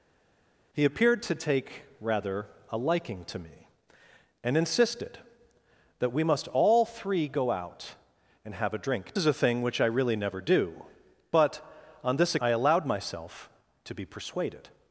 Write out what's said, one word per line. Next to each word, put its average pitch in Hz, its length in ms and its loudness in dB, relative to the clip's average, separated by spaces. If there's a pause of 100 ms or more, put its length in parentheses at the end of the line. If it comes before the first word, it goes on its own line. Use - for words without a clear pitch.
(720)
He 147 120 2
appeared 233 380 4
to 170 100 -2
take 139 480 -2 (180)
rather 104 460 0 (240)
a 113 80 -2
liking 123 480 -2
to - 120 -10
me, 82 300 -14 (720)
and 127 140 0
insisted - 640 0 (800)
that 123 140 0
we 151 120 0
must 160 240 0
all 214 380 4
three 190 420 -4
go 131 220 0
out 90 440 -6 (500)
and 107 100 -10
have 101 200 -2
a 107 40 -6
drink 107 380 -4
is 175 100 0
a 151 80 4
thing 120 260 2
which 120 200 -2
I 127 60 4
really 117 300 2
never 101 240 -4
do, 98 460 0 (460)
but 156 300 4 (420)
on 127 120 2
this 160 220 2
I 120 120 2
allowed 147 340 2
myself 95 640 -6 (340)
to - 120 -12
be 95 100 -8
persuaded. - 640 -8 (220)